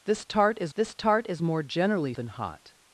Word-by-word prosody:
This 215 +2 0
tart 210 +1 +3
is 170 -5 -5
this 220 +1 -1
tart 220 +1 +3
is 175 -2 -5
more 165 -1 0
generally 170 -1 0
than 120 -1 -8
hot. 110 - -10
180 Hz, 205 wpm, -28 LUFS, 160-215 Hz, -, tart